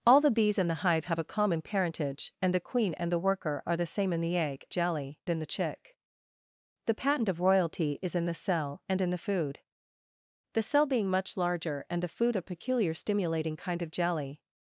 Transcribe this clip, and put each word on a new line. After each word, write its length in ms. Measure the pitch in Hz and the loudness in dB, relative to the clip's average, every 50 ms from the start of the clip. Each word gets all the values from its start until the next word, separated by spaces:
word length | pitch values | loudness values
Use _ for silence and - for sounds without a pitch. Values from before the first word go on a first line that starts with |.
| _ | _
All 140 | 226 254 294 | 8 6 8
the 120 | 285 294 | 6 6
bees 260 | 220 233 214 208 208 | 4 4 2 4 4
in 100 | - 180 | 2 2
the 140 | 170 165 151 | 0 0 0
hive 240 | - 185 165 160 - | 2 2 2 2 2
have 140 | - 170 165 | 0 -2 -2
a 40 | 160 | -2
common 380 | - - 214 208 208 180 160 | -4 -2 0 0 2 0 -2
parentage, 720 | - - - 196 185 165 - - 151 139 139 - - - _ _ | -2 -2 -2 0 0 0 -2 -2 -4 -4 -2 -6 -10 -10 _ _
and 140 | - 185 175 | 0 2 2
the 60 | 180 | 0
queen 340 | _ - - 247 226 185 160 | _ 0 0 0 2 2 0
and 160 | - 170 175 | -2 -2 0
the 80 | 175 170 | 0 0
worker 460 | 180 190 196 - - 160 147 - - | 2 0 0 0 -2 -4 -4 -4 -2
are 100 | - 170 | -2 -2
the 100 | 165 175 | -2 -2
same 260 | 170 - - 196 190 | -2 -2 -2 0 0
in 80 | 170 165 | 0 0
the 160 | 170 165 175 | 0 0 0
egg 280 | 175 160 147 139 139 - _ | 0 0 -2 -4 -8 -10 _
jelly 500 | - 180 170 180 165 156 139 135 147 _ _ - | -4 -2 0 0 -2 -2 -4 -8 -12 _ _ -4
in 80 | 170 | -2
the 80 | 160 160 | -2 -2
chick; 500 | - - - 180 156 - _ _ - _ _ _ _ _ _ _ _ _ _ _ _ _ _ _ _ _ _ _ | -4 -2 -2 -2 -4 -4 _ _ -20 _ _ _ _ _ _ _ _ _ _ _ _ _ _ _ _ _ _ _
the 100 | - 220 | -2 -2
patent 340 | - - 269 294 285 226 196 | 0 2 0 2 2 2 0
of 100 | 170 165 | 0 2
royalty 600 | 175 185 190 190 175 165 - - 165 147 143 - | 4 4 6 4 4 2 0 0 0 0 0 -2
is 140 | - 175 - | -4 -2 -2
in 100 | 175 170 | 0 0
the 80 | 170 165 | 0 -4
cell 480 | - - - 180 165 151 143 143 - _ - | -4 -2 0 0 0 0 -4 -6 -10 _ -4
and 120 | 190 185 | -2 0
in 100 | 185 175 | 0 0
the 80 | 180 170 | -2 -2
food; 400 | - - 202 180 156 139 143 - _ _ _ _ _ _ _ _ _ _ _ _ _ _ _ _ _ _ _ | -2 -2 0 0 0 -2 -4 -8 _ _ _ _ _ _ _ _ _ _ _ _ _ _ _ _ _ _ _
the 100 | 226 220 | -4 -2
cell 240 | - - 285 302 | 0 2 0 2
being 200 | 269 269 233 202 | 2 0 0 2
much 300 | 190 185 185 185 - - | 2 0 0 -2 -4 -4
larger, 480 | 190 180 175 175 170 - 170 147 143 - _ | -2 0 0 0 -2 -2 -4 -4 -6 -6 _
and 100 | 175 175 | -2 -2
the 60 | 175 | -2
food 280 | 170 - - 233 240 233 | -4 -2 0 0 2 2
a 60 | 196 | -2
peculiar 540 | - - 180 - - - 254 247 208 160 160 | -4 -4 -10 -8 -4 -2 0 0 0 0 -2
stimulating 600 | - - - 202 208 185 165 165 160 151 156 156 | -2 -2 -2 0 0 0 0 0 -2 -2 -2 -6
kind 280 | - - 185 175 175 175 | -4 -4 -6 -4 -4 -4
of 80 | 160 | -6
jelly. 500 | - - 170 175 175 156 143 135 143 _ _ _ _ _ | -2 -2 -2 0 -2 -2 -4 -6 -10 _ _ _ _ _